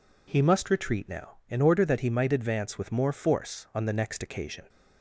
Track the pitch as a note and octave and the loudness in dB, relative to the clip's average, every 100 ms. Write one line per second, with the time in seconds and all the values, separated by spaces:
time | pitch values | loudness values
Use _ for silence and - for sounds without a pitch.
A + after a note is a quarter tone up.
0 | _ _ - C#3+ C#3+ F#3+ - - - G#2 | _ _ -2 2 4 2 2 -2 0 -4
1 | - E2+ - - _ A#2+ D3 E3+ F3 B2+ | -4 -12 -12 -20 _ 2 4 4 4 2
2 | B2 A#2+ C3 C3+ A#2 A2 G2+ - - A#2 | 0 0 0 0 0 -2 -4 -8 -4 -2
3 | C3+ - E3 C#3 - - - A2 A2 G#2+ | -2 0 0 0 -2 -14 -8 -4 -2 -2
4 | A2 - - - - - - _ _ _ | -4 -6 -8 -8 -10 -12 -16 _ _ _